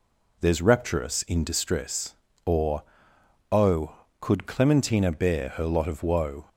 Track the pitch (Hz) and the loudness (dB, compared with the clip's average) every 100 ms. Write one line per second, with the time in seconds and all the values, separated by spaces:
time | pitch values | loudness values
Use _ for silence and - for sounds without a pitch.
0 | _ _ _ _ 85 82 87 123 - 78 | _ _ _ _ 0 4 4 4 2 -4
1 | 62 - - 85 78 85 - 80 - - | -4 -8 -2 -2 0 -4 -2 -4 -4 -10
2 | - _ _ _ - 82 78 76 - _ | -10 _ _ _ -2 0 0 -4 -10 _
3 | _ _ _ _ _ 104 101 82 78 - | _ _ _ _ _ 2 4 2 -2 -12
4 | _ _ - 98 - - 135 147 - 107 | _ _ -2 -2 -2 0 4 4 2 0
5 | 95 78 92 80 67 - 82 82 80 76 | 0 0 0 0 -4 -4 -2 0 -2 -4
6 | 85 85 76 71 - | -2 0 -2 -8 -16